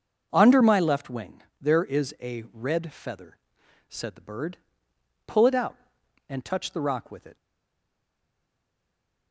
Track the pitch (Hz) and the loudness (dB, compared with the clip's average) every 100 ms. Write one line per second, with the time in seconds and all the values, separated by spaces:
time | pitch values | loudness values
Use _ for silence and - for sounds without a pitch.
0 | _ _ _ 160 220 269 226 202 160 139 | _ _ _ 6 6 8 6 4 2 -2
1 | - 120 90 80 _ _ 139 160 175 139 | -4 -10 -10 -18 _ _ 0 0 0 -4
2 | 139 - 123 120 117 113 123 165 160 - | -4 -8 -10 -10 -12 -10 -4 -4 -6 -12
3 | 131 95 87 _ _ _ _ _ _ - | -12 -12 -16 _ _ _ _ _ _ -12
4 | 113 92 87 107 160 175 _ _ _ _ | -12 -12 -14 -10 -10 -12 _ _ _ _
5 | _ _ - 214 240 254 190 - _ _ | _ _ -2 2 4 2 -6 -12 _ _
6 | _ _ _ 135 - 185 - 165 143 127 | _ _ _ -12 -6 -8 -6 -6 -4 -4
7 | - 95 - - _ _ _ _ _ _ | -8 -20 -20 -20 _ _ _ _ _ _
8 | _ _ _ _ _ _ _ _ _ _ | _ _ _ _ _ _ _ _ _ _
9 | _ _ _ | _ _ _